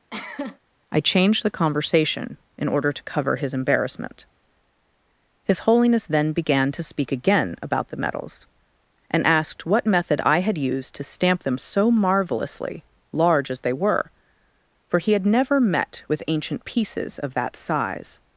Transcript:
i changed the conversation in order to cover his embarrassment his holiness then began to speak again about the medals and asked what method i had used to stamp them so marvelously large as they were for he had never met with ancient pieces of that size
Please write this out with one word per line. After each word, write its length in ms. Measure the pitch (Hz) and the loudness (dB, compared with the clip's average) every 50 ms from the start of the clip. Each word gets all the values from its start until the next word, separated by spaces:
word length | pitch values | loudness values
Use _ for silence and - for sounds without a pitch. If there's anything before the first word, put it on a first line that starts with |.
| _ _ - 214 - - - - 277 220 - _ _ _ _ _ _ _ | _ _ -12 -12 -10 -10 -8 -8 -8 -8 -10 _ _ _ _ _ _ _
i 100 | - 156 | -2 0
changed 420 | - - - 185 185 196 220 - | 0 2 4 4 4 4 4 2
the 80 | - 214 | 0 -4
conversation 840 | - - 175 151 143 147 151 - - 160 156 - - - - - 151 _ _ _ _ | -2 0 0 0 0 -2 -2 2 2 2 2 2 -2 -6 -8 -10 -12 _ _ _ _
in 120 | - 147 - | -6 -4 -2
order 240 | - 147 139 147 143 | 0 0 0 -2 -4
to 100 | - _ | -4 _
cover 340 | - - 151 135 135 131 | -4 -4 -2 0 0 -2
his 160 | 127 135 131 131 | -2 -2 -4 -4
embarrassment 720 | 131 131 143 135 123 113 - - - - - - - - _ _ _ _ _ _ _ _ _ _ _ _ _ _ _ _ _ _ _ _ _ _ _ _ | -2 0 2 2 2 0 -4 -6 -10 -12 -12 -12 -18 -20 _ _ _ _ _ _ _ _ _ _ _ _ _ _ _ _ _ _ _ _ _ _ _ _
his 160 | - 190 - | 0 0 2
holiness 460 | - 226 226 240 240 240 233 226 - | 4 4 4 6 6 4 2 2 0
then 260 | - 156 151 151 156 151 | 0 0 2 2 2 0
began 380 | 170 160 - 139 135 135 139 143 | -2 0 2 2 2 2 0 -2
to 100 | - 165 | -4 -8
speak 280 | - - - 139 - | -8 -4 -4 -2 -2
again 460 | 135 123 - 190 202 175 117 87 82 - | -4 0 2 2 2 2 2 -2 -4 -8
about 280 | - 143 - 127 - _ | -6 -4 -2 -4 -4 _
the 80 | - | -6
medals 500 | - 80 - - - - - - - - _ _ _ _ _ _ _ _ _ _ _ _ _ | -4 -4 -4 -4 -6 -10 -10 -14 -18 -20 _ _ _ _ _ _ _ _ _ _ _ _ _
and 160 | - 170 - | 0 2 4
asked 400 | 113 160 156 156 - - - - | 4 4 4 2 -2 -8 -10 -2
what 180 | 160 190 233 - | 0 0 2 2
method 360 | 220 196 175 170 - 156 135 | 2 2 2 2 0 0 2
i 180 | - 135 151 175 | 2 2 2 2
had 180 | 185 214 202 | 2 0 -2
used 380 | 160 139 127 123 135 127 - - | 0 -2 -2 -2 -4 -6 -8 -10
to 80 | - - | -10 -8
stamp 400 | - - - 180 180 185 180 - | -8 -4 0 2 2 2 0 0
them 140 | 139 127 | -2 -2
so 340 | - - - - 202 208 233 | -2 -4 -2 0 2 4 4
marvelously 920 | 240 220 202 185 190 196 190 175 - 110 - - - - - - - - _ _ _ _ _ _ | 4 4 4 4 2 2 0 0 -2 -4 -4 -6 -6 -8 -8 -8 -8 -10 _ _ _ _ _ _
large 400 | - 151 165 170 165 143 135 - | 0 2 4 4 4 2 2 -2
as 100 | 131 - | -8 -4
they 120 | - 123 127 | -2 -2 -2
were 380 | 139 185 214 175 - - - _ _ _ _ _ _ _ _ _ _ _ _ _ _ _ | 0 0 0 2 0 -2 -4 _ _ _ _ _ _ _ _ _ _ _ _ _ _ _
for 120 | _ - 175 | _ -2 0
he 140 | - 214 214 | 2 2 0
had 120 | 202 185 | 2 2
never 360 | 202 214 240 269 - 285 277 | 2 2 2 2 2 2 2
met 420 | 247 202 170 131 - _ - - - - | 4 4 2 0 0 _ -8 -18 -4 -4
with 140 | 147 - - | -4 -4 -2
ancient 380 | - 160 156 - - 151 - _ | -2 -2 -2 -2 -4 -8 -8 _
pieces 520 | - - 139 214 - - - - - - | -4 -2 -2 -2 -2 -4 -8 -6 -6 -6
of 160 | - - 131 127 | -8 -8 -4 -4
that 220 | 127 120 - - | -4 -4 -4 -6
size 640 | - - - 160 147 117 98 87 - - - - - _ _ _ | -10 -6 -2 -2 -2 -2 -2 -4 -8 -10 -14 -16 -16 _ _ _